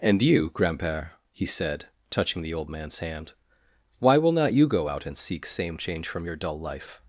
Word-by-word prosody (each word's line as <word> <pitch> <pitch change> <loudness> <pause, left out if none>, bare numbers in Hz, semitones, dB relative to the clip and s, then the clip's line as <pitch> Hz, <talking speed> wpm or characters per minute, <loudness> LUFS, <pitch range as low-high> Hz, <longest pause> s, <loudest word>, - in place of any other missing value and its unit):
"And 100 -3 +4
you, 80 - +5
grandpère," 80 -2 -2 0.2
he - - -5
said, 75 0 +1 0.2
touching 90 - 0
the 80 0 -6
old 80 -2 -6
man's 75 -1 -7
hand; 80 -2 -8 0.7
"why 130 +3 +7
will 165 +2 +5
not 160 -3 +3
you 150 +2 +7
go 130 - 0
out 70 -1 -5
and - - -9
seek - - -1
same 85 -2 -2
change 80 -2 -5
from 85 -1 -7
your 85 -1 -6
dull 75 0 -6
life? 75 -4 -10
80 Hz, 205 wpm, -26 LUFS, 80-90 Hz, 0.7 s, why